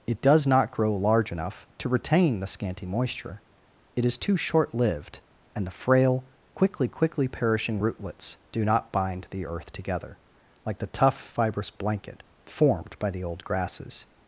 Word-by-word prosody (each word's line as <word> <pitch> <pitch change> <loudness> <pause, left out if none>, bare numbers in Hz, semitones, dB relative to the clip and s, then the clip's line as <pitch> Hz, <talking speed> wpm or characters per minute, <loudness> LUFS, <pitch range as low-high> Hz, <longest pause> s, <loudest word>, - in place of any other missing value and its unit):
It 115 -2 -2
does 145 +1 +7
not 130 0 +5
grow 110 -1 +1
large 110 +3 +3
enough 85 +4 -7
to - - -3
retain 150 - +3
the 95 - -5
scanty 95 -1 -2
moisture, 120 +7 -3 0.5
it 120 - +1
is 120 0 +4
too 200 +8 +2
short 160 -4 +2
lived, 115 -11 -1 0.3
and 100 -3 -3
the - - -8
frail 130 +5 +3 0.3
quickly 190 -9 +2
quickly 160 -1 0
perishing 110 -4 0
rootlets 110 +2 -2 0.2
do 110 -2 -1
not 115 +1 +1
bind 95 -2 -2
the 95 -2 -6
earth 85 +1 -9
together, - - -6 0.5
like - - -5
the - - -5
tough 135 -1 +3
fibrous 110 -3 -2
blanket 105 0 -5 0.2
formed - - +1
by 105 -1 0
the 95 -1 -7
old 85 -1 -7
grasses. - - -3
110 Hz, 165 wpm, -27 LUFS, 95-130 Hz, 0.5 s, does